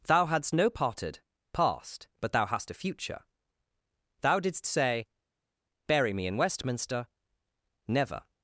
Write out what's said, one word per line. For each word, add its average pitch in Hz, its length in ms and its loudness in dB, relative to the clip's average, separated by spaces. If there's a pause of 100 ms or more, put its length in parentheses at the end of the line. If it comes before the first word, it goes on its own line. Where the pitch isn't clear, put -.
"Thou 175 220 4
hadst 156 280 0
no 180 160 4
parted 110 500 -4 (320)
Past, - 560 -2 (120)
but 110 120 -2
thou 110 140 2
hast - 240 -4
a 95 40 -10
Future. - 520 -8 (960)
Thou 165 200 2
didst 175 260 -4
say: 123 400 0 (800)
'Bury 139 260 4
me 95 140 -2
in 92 100 -2
Westminster, 127 720 -2 (800)
never! 123 340 0 (220)